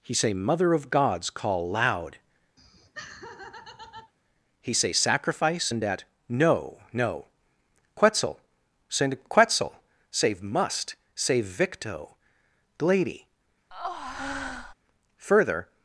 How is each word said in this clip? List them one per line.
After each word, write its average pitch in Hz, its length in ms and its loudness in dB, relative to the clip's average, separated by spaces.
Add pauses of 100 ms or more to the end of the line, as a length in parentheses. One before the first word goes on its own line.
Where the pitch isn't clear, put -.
"He - 100 -8
say 117 200 2
Mother 165 400 2
of 139 160 0
Gods 123 400 2
call 90 400 -4
loud! 101 480 0 (2500)
He 127 120 -6
say 104 200 0
sacrifice, 160 800 0
and 117 120 -2
dat 101 260 -2 (220)
no, 120 520 2 (140)
no! 113 340 -2 (680)
Quetzal' 208 440 2 (500)
send 135 260 0 (140)
Quetzal' - 500 4 (300)
save 107 320 0
MUST 117 540 -4 (200)
save 123 300 0
Victo, 95 720 -4 (640)
Glady!" 170 480 0 (1900)
Further 123 500 2 (160)